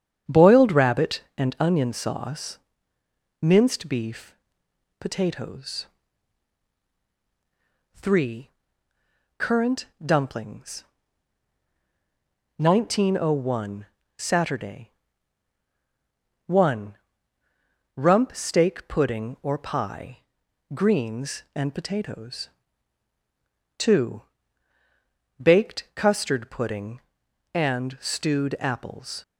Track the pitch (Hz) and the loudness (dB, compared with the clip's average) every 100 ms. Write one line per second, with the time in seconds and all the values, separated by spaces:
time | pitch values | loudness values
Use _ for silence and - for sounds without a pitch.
0 | _ _ - 156 180 247 254 143 131 120 | _ _ 2 8 10 10 6 4 4 2
1 | - - _ - 131 - 165 175 123 113 | -2 -4 _ -4 -4 0 0 0 0 -4
2 | 113 - 123 151 - - _ _ _ _ | -6 -6 -8 -10 -14 -16 _ _ _ _
3 | _ _ _ _ 160 190 254 - 147 127 | _ _ _ _ 4 6 6 0 -6 -6
4 | 110 - - _ _ _ _ _ _ _ | -6 -12 -20 _ _ _ _ _ _ _
5 | - - 185 - - - - - - _ | -10 -2 -2 -2 -12 -12 -12 -14 -14 _
6 | _ _ _ _ _ _ _ _ _ _ | _ _ _ _ _ _ _ _ _ _
7 | _ _ _ _ _ _ _ _ _ _ | _ _ _ _ _ _ _ _ _ _
8 | 196 190 127 113 135 _ _ _ _ _ | 2 2 2 -6 -18 _ _ _ _ _
9 | _ _ _ _ - 233 233 262 - _ | _ _ _ _ -2 0 0 -4 -8 _
10 | 160 156 135 120 107 110 - - _ _ | 0 0 0 -8 -12 -16 -16 -18 _ _
11 | _ _ _ _ _ _ _ _ _ _ | _ _ _ _ _ _ _ _ _ _
12 | _ _ _ _ _ - 160 202 208 - | _ _ _ _ _ 0 4 4 2 0
13 | 196 190 160 147 127 120 104 101 104 _ | 0 0 0 0 -2 -4 -4 -10 -14 _
14 | _ _ - 175 165 127 104 117 117 _ | _ _ -2 0 0 -6 -8 -14 -20 _
15 | _ _ _ _ _ _ _ _ _ _ | _ _ _ _ _ _ _ _ _ _
16 | _ _ _ _ - 185 170 113 101 101 | _ _ _ _ 0 2 2 0 -8 -18
17 | _ _ _ _ _ _ _ _ _ - | _ _ _ _ _ _ _ _ _ 0
18 | 151 196 254 - - 180 170 - _ - | 4 4 2 -6 -2 2 2 -2 _ -2
19 | 139 113 113 135 147 143 - 143 101 - | 0 -2 -8 -8 -6 -6 -4 -4 -4 -10
20 | - 127 _ _ _ _ _ 139 202 190 | -16 -18 _ _ _ _ _ -2 2 2
21 | 113 113 139 - _ 151 139 143 - 202 | -2 -8 -10 -12 _ -6 -6 -6 -8 -8
22 | 202 110 113 - - _ _ _ _ _ | -8 -12 -14 -16 -16 _ _ _ _ _
23 | _ _ _ _ _ _ _ _ - 190 | _ _ _ _ _ _ _ _ 2 2
24 | 117 107 _ _ _ _ _ _ _ _ | 2 -8 _ _ _ _ _ _ _ _
25 | _ _ _ _ 131 180 220 - - - | _ _ _ _ 4 4 4 -12 -14 0
26 | 208 208 - 131 110 - 113 104 101 120 | 0 0 -4 -4 -6 -8 -6 -6 -10 -14
27 | _ _ _ _ _ 175 147 123 127 131 | _ _ _ _ _ -4 -2 -2 -6 -8
28 | - - 160 143 139 131 139 123 - - | -10 -4 -2 0 -2 -4 -4 -6 -10 -14
29 | - - - | -14 -16 -16